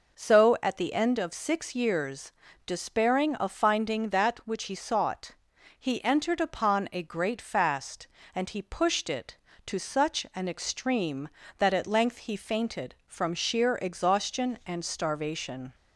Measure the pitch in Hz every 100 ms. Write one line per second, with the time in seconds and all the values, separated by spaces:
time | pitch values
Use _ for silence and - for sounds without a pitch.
0 | _ - - 214 220 240 190 - 175 -
1 | 233 240 175 - - 330 - 254 240 175
2 | 139 135 - _ - - - 175 - -
3 | 226 262 302 277 190 - 214 214 220 220
4 | 220 190 220 233 - 226 - 190 - 220
5 | 156 - - - _ _ - _ 262 240
6 | 220 294 320 339 320 - 214 202 190 180
7 | 165 165 185 240 - 214 147 139 - -
8 | - _ - 185 185 208 - - 339 -
9 | - 131 - - _ - - 190 - 269
10 | 311 - - 185 185 165 - - 262 247
11 | 165 135 151 - - - 196 185 - 220
12 | 240 - - 202 - 220 226 - 131 -
13 | _ - 170 170 - 233 240 247 185 175
14 | 180 202 - - 254 240 - 175 - -
15 | 160 151 151 160 - 127 127 - _